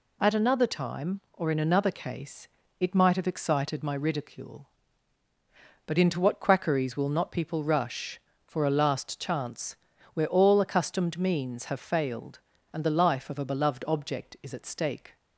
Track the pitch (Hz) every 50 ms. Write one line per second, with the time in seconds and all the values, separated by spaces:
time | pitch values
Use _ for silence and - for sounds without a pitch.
0 | _ _ _ _ - 208 202 214 214 240 269 240 254 233 - - 139 120 127 131
1 | 143 175 196 196 _ _ _ - 175 160 156 156 156 160 175 196 196 202 - -
2 | - 127 117 127 135 - - - - _ _ _ _ _ _ _ 185 180 - 185
3 | 185 185 175 190 170 185 175 - - - 156 139 139 - - 127 151 147 143 139
4 | 143 156 147 147 - - - - - - - 143 139 _ _ _ _ _ _ _
5 | _ _ _ _ _ _ _ _ _ _ _ - - - _ _ _ - 160 160
6 | 180 175 156 170 180 202 - _ - - 190 185 - 170 143 135 131 127 - 143
7 | 139 143 147 160 180 - - 170 160 - 175 156 147 151 156 143 120 120 - -
8 | - - - - _ _ _ _ _ _ - 160 147 143 139 147 151 147 139 131
9 | - - - _ - - 175 147 127 120 117 - - - - _ _ _ _ _
10 | - - _ 165 156 - - 185 190 196 202 202 196 - - 185 - - - 190
11 | 180 170 156 160 185 185 180 151 131 127 123 120 - - 143 127 - - 180 165
12 | 151 131 117 113 - - 131 - _ _ _ _ _ _ - 160 151 160 151 160
13 | 180 175 143 131 - - 175 147 139 127 143 135 151 151 127 - - - 160 151
14 | 139 - 139 117 - _ - _ - 131 - 120 _ - - - 170 147 123 -
15 | _ - _ _ _ _ _